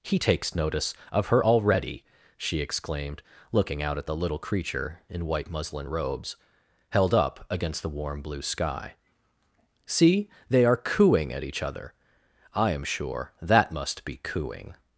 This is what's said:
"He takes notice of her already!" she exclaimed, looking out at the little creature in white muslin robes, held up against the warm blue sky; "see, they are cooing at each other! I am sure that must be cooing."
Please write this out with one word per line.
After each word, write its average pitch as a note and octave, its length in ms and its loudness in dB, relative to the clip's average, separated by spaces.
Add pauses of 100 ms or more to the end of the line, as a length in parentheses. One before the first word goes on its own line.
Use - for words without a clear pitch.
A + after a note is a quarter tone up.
"He - 160 0
takes - 360 0
notice D#2 380 -2 (180)
of G#2 160 0
her A#2+ 180 4
already!" G2+ 600 2 (320)
she - 240 -4
exclaimed, D2 600 -6 (300)
looking E2 320 0
out D2 160 -2
at - 80 -8
the D#2 80 -4
little D#2 240 -2
creature D#2+ 720 -4
in F2 180 -4
white E2 240 -2
muslin D2 380 -6
robes, C#2 480 -6 (540)
held F#2+ 220 4
up E2 380 2
against E2 320 -4
the E2 60 -4
warm D2 340 -6
blue D2 200 -8
sky; - 520 -4 (920)
"see, F#3+ 440 4 (180)
they B2+ 160 6
are A#2+ 120 6
cooing F2+ 560 4
at C#2 120 -6
each C#2+ 200 -6
other! - 300 -8 (600)
I G#2 160 2
am C#2+ 140 -4
sure B1+ 560 -6
that G2 320 4
must - 320 -6
be C2+ 140 -8
cooing." A1 580 -8 (200)